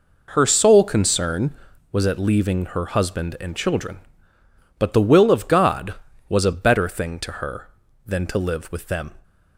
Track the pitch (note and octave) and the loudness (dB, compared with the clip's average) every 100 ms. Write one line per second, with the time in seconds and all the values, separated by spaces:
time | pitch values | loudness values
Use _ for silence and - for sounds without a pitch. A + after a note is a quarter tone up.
0 | _ _ - - C#3 - G#3+ G#3 G3+ A2+ | _ _ -6 0 2 4 6 6 6 0
1 | F#2+ - E2+ E2+ C#3 - - - _ G2+ | 0 0 -2 -2 -4 -4 -20 -20 _ -2
2 | G2 F#2 G2 G#2 G2 F#2 F#2 F2+ F2 A2 | -2 0 0 2 2 -2 -4 -6 -4 -2
3 | F2+ E2 E2+ - F2+ E2 F#3 C3 - F2 | -2 -4 -8 -8 -10 -6 -4 -4 -6 -16
4 | - _ _ _ _ _ _ _ G#2 A2+ | -20 _ _ _ _ _ _ _ 0 2
5 | G#2 E3 A3+ C#3 - E3 D#3+ - - - | 6 6 6 2 2 2 2 -2 -10 -14
6 | - - _ G2+ F#2+ E2+ A#2 A#2 F2 - | -20 -20 _ 0 0 0 2 2 0 -6
7 | E2+ E2 - - C#2+ - - _ _ _ | -8 -8 -12 -10 -10 -10 -16 _ _ _
8 | - F#2 F2+ G2+ F2+ E2 - E2+ - F2 | -8 -6 -2 -4 -4 -6 -8 -12 -8 -8
9 | D#2 - _ _ _ | -8 -16 _ _ _